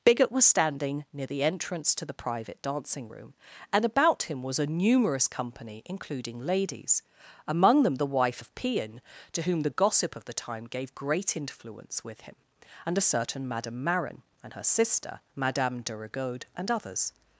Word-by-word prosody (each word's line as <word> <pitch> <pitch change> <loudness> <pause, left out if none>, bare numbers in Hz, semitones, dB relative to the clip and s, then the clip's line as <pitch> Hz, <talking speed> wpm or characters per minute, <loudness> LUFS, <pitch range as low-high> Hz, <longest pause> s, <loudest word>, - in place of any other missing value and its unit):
Bigot 240 0 +7
was 260 0 +7
standing 145 - +4
near 140 -2 -6
the 140 +1 -3
entrance 160 0 +1
to - - -5
the 140 - -9
private 120 -2 -7
dancing 140 -2 -5
room, 110 - -17 0.4
and 205 +3 +3
about 280 +8 +4
him 145 -6 -7
was 130 +1 -2
a 150 - +1
numerous 175 - +3
company, 115 -3 -9
including 130 - -8
ladies, 190 +8 +1 0.4
among 190 - +6
them 140 - +2
the 145 - 0
wife 125 -3 0
of 115 -2 -18
Pean, 125 - -3 0.3
to 165 - -2
whom 170 -2 0
the 150 - -1
gossip 195 -3 +3
of - - -13
the 120 - -10
time 115 -1 -6
gave 130 +2 -7
great 155 +8 -1
influence 135 -7 -8
with - - -13
him, - - -18 0.5
and 175 +3 -1
a - - +3
certain 130 -3 +1
Madame 115 +1 -6
Marin 175 +4 -1 0.2
and - - -14
her - - -12
sister, 225 0 +1
Madame 130 -2 -1
de 115 -1 -5
Rigaud, 125 +3 -6 0.2
and 185 +5 -5
others. 235 -2 -2
140 Hz, 175 wpm, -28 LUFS, 125-180 Hz, 0.5 s, Bigot